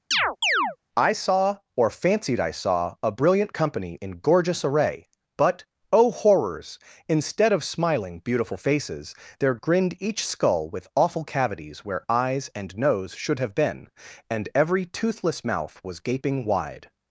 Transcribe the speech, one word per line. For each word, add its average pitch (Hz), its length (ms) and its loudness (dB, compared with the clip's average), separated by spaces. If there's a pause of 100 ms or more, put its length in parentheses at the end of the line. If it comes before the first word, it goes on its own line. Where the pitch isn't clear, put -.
(960)
I 147 160 4
saw, 196 460 0 (180)
or 113 120 4
fancied 165 520 0
I 82 100 -2
saw, 87 500 -2
a 110 120 -2
brilliant 185 400 2
company 95 480 -4
in 95 180 -10
gorgeous 170 460 2
array, 131 400 0 (320)
but, 165 260 2 (300)
oh 233 180 6
horrors! 120 680 2 (280)
Instead 185 460 2
of 175 100 0
smiling, 113 560 -2
beautiful 117 380 -2
faces, 92 580 -2 (280)
there 135 140 2
grinned 175 460 0
each 208 240 -4
skull 85 440 0
with 90 260 -8
awful 160 300 2
cavities 90 580 -4
where 95 260 -4
eyes 131 460 0
and 95 220 -8
nose 107 380 0
should 135 260 -4
have 113 120 -4
been, 82 360 -2 (420)
and 110 240 -2
every 175 300 2
toothless 202 580 -4
mouth 87 400 -4
was 92 160 -10
gaping 135 460 -4
wide. 82 440 -2 (220)